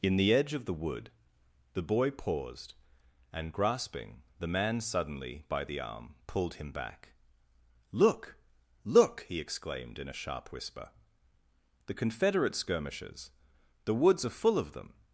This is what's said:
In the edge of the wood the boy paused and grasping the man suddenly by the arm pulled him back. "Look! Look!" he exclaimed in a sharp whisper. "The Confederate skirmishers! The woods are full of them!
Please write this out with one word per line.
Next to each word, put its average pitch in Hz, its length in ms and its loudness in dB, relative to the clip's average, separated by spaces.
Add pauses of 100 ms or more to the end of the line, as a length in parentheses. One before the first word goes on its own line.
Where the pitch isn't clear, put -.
In 95 140 4
the 98 180 6
edge 143 200 4
of 139 120 -8
the 95 80 -4
wood 78 380 -6 (600)
the 92 100 -2
boy 117 260 2
paused 71 640 -6 (580)
and 80 220 -6
grasping 76 720 2 (160)
the 85 80 0
man 104 340 2
suddenly 73 680 -2
by 71 160 0
the 71 160 -4
arm 58 360 -8 (100)
pulled 90 300 0
him 73 160 -8
back. 65 420 -8 (800)
"Look! 170 460 2 (460)
Look!" 190 460 4
he 85 100 -2
exclaimed 67 600 -8
in 69 100 -8
a 67 40 -10
sharp - 400 -8
whisper. - 380 -12 (960)
"The - 80 -6
Confederate 156 600 0
skirmishers! - 760 -6 (540)
The 110 100 0
woods 170 300 4
are 120 60 -2
full 220 280 2
of 78 140 -4
them! 50 220 -16 (200)